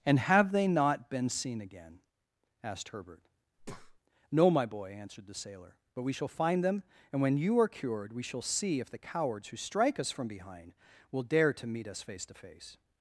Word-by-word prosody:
"And 140 -1 +6
have 190 +7 +6
they 200 -1 +3
not 145 -8 +3
been 125 -1 -1
seen 120 -2 -3
again?" 90 -4 -17 0.6
asked - - -8
Herbert. - - -14 1.1
"No, 165 +5 +8
my 145 -6 +3
boy," 105 -4 -9
answered 100 +1 -15
the 100 - -17
sailor, 95 -3 -12 0.2
"but 125 - -7
we 135 - -1
shall 140 +1 -4
find 170 +2 +1
them, 190 +2 +1 0.3
and 140 - -1
when 135 0 +4
you 205 +11 +2
are 230 - +7
cured 110 - -7
we 125 +1 -7
shall 125 0 -6
see 170 - 0
if 120 - -7
the - - -12
cowards 115 -11 -4
who 115 - -13
strike 230 - +1
us - - -1
from 130 -5 -6
behind 90 -4 -15 0.4
will 130 0 -3
dare 155 +3 +4
to 120 - -11
meet 115 -2 -7
us 95 - -8
face - - -10
to - - -20
face!" - - -18
130 Hz, 205 wpm, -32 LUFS, 105-160 Hz, 1.1 s, No